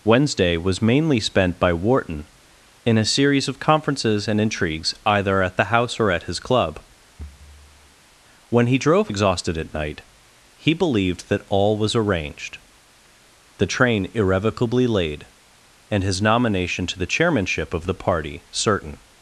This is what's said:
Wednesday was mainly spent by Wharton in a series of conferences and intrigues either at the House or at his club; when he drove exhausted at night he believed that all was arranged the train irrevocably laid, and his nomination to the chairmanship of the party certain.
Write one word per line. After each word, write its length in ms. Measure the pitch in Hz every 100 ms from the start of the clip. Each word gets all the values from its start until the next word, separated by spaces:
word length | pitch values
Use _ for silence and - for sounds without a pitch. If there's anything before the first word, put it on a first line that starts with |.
Wednesday 540 | 104 117 147 - 90 85
was 240 | 90 92
mainly 380 | 110 131 160 123
spent 400 | - 107 92 87
by 140 | 90
Wharton 540 | 85 101 131 - 78 76 _ - _ _ _ -
in 100 | 110
a 80 |
series 420 | 107 - 143 139 131
of 120 | 127
conferences 680 | - 156 151 139 117 104 107
and 140 | 104
intrigues 540 | 110 - 87 78 - -
either 380 | 107 104 98 98
at 140 | 92 -
the 80 |
House 340 | 98 117 120 -
or 100 | 107
at 140 | 85
his 160 | - 85
club; 400 | - 127 85 78 - - - - - - - - - - - _ _ _ _ _ _
when 200 | 117 120
he 100 | 131
drove 320 | 143 156 110
exhausted 520 | 101 101 87 - 80
at 160 | 76
night 260 | 78 76 71 - _ _ _ _ _
he 160 | 143
believed 560 | 165 175 113 92 87 -
that 160 | 104 -
all 260 | 98 101 107
was 180 | 107
arranged 600 | 120 104 87 73 - - - - _ _ _ _ _ _ _ _ -
the 80 | 98
train 440 | - 123 107 95
irrevocably 720 | 113 95 95 107 - 120 123 123
laid, 400 | 107 82 73 - _ _ _ _ _ _
and 120 | 104
his 200 | 95 92
nomination 640 | 107 117 120 98 90 - 90
to 120 | -
the 60 |
chairmanship 680 | 90 - 170 135 95 - 78
of 100 | 87
the 80 | 90
party 540 | 92 - 85 76 76 -
certain. 480 | - 117 98 78 71 - _